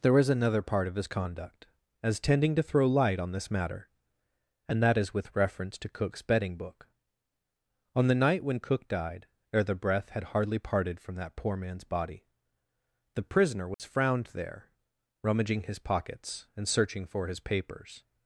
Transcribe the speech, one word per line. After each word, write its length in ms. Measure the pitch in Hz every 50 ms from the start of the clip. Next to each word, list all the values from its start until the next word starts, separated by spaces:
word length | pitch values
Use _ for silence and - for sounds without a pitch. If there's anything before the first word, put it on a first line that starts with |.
There 160 | - 131 127
is 120 | 143 135 131
another 340 | 139 123 120 117 110 107 98
part 240 | - 110 98 92
of 80 | 90 90
his 120 | 101 98
conduct 600 | - - 98 92 87 85 82 87 - _ _ - _ _ _ _ _ _ _
as 180 | - 113 110 -
tending 360 | - - 143 143 147 156 156
to 80 | 160 147
throw 240 | - - 143 135
light 320 | 131 131 139 131 107 95 92
on 120 | 87 90
this 200 | 90 95 - -
matter, 380 | 107 95 87 82 95 101 - _ _ _ _ _ _ _ _ _ _ _ _ _ _ _ _
and 140 | - 113 113
that 160 | 117 117 117
is 160 | 113 101 - -
with 220 | 101 - - -
reference 420 | 101 98 98 - - 92 95 -
to 120 | - - 104
Cook's 340 | _ - 110 92 - - -
betting 340 | - 113 113 101 92 87
book. 300 | 82 95 92 - _ - _ _ _ _ _ _ _ _ _ _ _ _ _ _ _ _ _ _ _ _ _ _
On 120 | 127 127
the 80 | 127 127
night 280 | 127 131 143 180 185 -
when 160 | 139 131 117
Cook 280 | - - 135 123 -
died 400 | _ 104 87 82 82 85 90 - _ _ _ _ _ -
ere 100 | 110 101
the 120 | 98 98
breath 340 | 90 - 101 95 101 - -
had 240 | - 104 - - -
hardly 240 | 107 107 104 107
parted 420 | 110 - - - 101 90 90 85 -
from 160 | - - 92
that 200 | 90 90 80 _
poor 200 | - - 110 98
man's 280 | 95 92 90 90 92 -
body 420 | _ 90 87 85 80 - - _ _ _ _ _ _ _ _ _ _ _ _ _ _ _ _ _ _ _
the 80 | -
prisoner 460 | 98 _ - 190 196 160 117 98 90
was 180 | 90 95 - -
frowned 420 | - - 135 135 135 127 123 117
there, 440 | - - - 85 85 82 - - _ _ _ _ _ _ _ _ _ _ _
rummaging 420 | - 107 107 110 110 107 110 107 90
his 140 | - 101
pockets, 680 | - _ - 98 87 - - - - - - - - - _ _
and 120 | 104 101
searching 380 | - - 120 107 - - 95 92
for 220 | - - 101 90
his 140 | 85 90 -
papers. 640 | _ - 104 95 90 - - - - - - - _ _ _ _ _